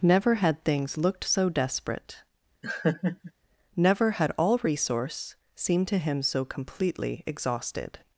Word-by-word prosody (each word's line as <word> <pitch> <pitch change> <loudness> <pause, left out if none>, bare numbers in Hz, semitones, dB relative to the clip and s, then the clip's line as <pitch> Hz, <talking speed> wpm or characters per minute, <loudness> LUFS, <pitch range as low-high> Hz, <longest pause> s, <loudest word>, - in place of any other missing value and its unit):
Never 195 +7 +6
had 160 -7 +1
things 145 -1 0
looked 185 +4 +1
so 190 -1 +4
desperate; 130 -6 -3 1.5
never 195 +5 +5
had 155 -6 +1
all 215 +10 +4
resource 130 - -1 0.2
seemed 180 +1 +1
to 200 -3 +1
him 145 -4 -1
so 130 -2 +1
completely 135 - -4
exhausted. - - -4
165 Hz, 120 wpm, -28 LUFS, 140-185 Hz, 1.5 s, Never